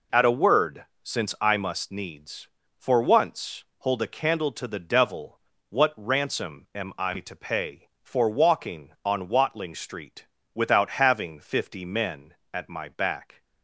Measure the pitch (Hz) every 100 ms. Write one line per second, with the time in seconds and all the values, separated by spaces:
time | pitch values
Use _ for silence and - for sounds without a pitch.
0 | _ 120 123 123 196 127 82 71 - _
1 | - 120 104 - 107 104 95 85 - 98
2 | 95 73 76 - - _ _ _ - 120
3 | 135 226 95 - - - _ _ 131 123
4 | 113 - 156 165 151 - 120 104 85 120
5 | 123 85 73 _ _ _ _ 110 151 131
6 | 104 135 143 - 90 73 87 101 95 -
7 | 92 92 - - - 113 85 73 _ _
8 | _ 127 113 110 165 160 107 82 73 _
9 | 101 101 90 120 135 110 90 78 - 92
10 | 73 - _ _ _ 113 113 110 101 -
11 | 131 117 87 78 - 127 - 92 90 107
12 | 101 73 76 _ _ 90 87 82 76 -
13 | 95 76 - _ _ _